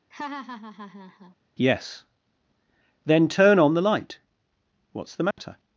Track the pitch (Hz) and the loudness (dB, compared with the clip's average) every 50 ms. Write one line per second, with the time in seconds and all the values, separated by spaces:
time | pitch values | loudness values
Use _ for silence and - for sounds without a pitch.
0 | _ _ - - 294 277 277 277 247 - 247 214 220 220 196 190 208 196 180 202 | _ _ -14 -12 -10 -10 -10 -10 -12 -14 -16 -16 -16 -18 -18 -18 -18 -18 -18 -20
1 | 190 185 _ _ 190 - _ _ _ _ _ - 120 131 123 - - - - - | -20 -20 _ _ -20 -20 _ _ _ _ _ 0 0 0 0 0 -4 -16 -18 -20
2 | _ _ _ _ _ _ _ _ _ _ _ _ _ _ _ _ _ _ _ _ | _ _ _ _ _ _ _ _ _ _ _ _ _ _ _ _ _ _ _ _
3 | _ 151 156 160 165 156 - - 190 202 208 190 156 147 160 170 180 214 214 127 | _ 2 4 4 4 2 2 4 4 6 6 6 4 4 2 0 0 0 -2 -2
4 | - _ - _ _ _ _ _ _ _ _ _ _ _ _ _ _ _ _ 107 | -6 _ -20 _ _ _ _ _ _ _ _ _ _ _ _ _ _ _ _ -14
5 | 85 - - - 165 190 - - - - - _ _ _ _ | -12 -12 -8 -4 -4 -4 -4 -6 -16 -18 -18 _ _ _ _